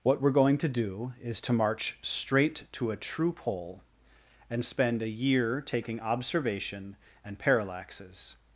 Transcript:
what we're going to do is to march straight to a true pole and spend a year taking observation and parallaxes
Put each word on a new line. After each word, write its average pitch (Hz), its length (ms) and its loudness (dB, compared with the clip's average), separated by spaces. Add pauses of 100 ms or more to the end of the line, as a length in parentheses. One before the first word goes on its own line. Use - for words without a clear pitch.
what 135 160 4
we're 135 120 4
going 139 280 6
to 160 80 0
do 117 460 -2 (100)
is 117 180 -4
to - 120 0
march 110 480 0
straight - 720 0
to 120 180 -2
a 107 60 -2
true 165 360 -2
pole 92 520 -6 (680)
and 120 160 -2
spend 120 360 2
a 113 60 -2
year 123 540 2
taking 117 380 -4
observation 110 960 -2 (280)
and 101 140 -8
parallaxes 95 960 0 (200)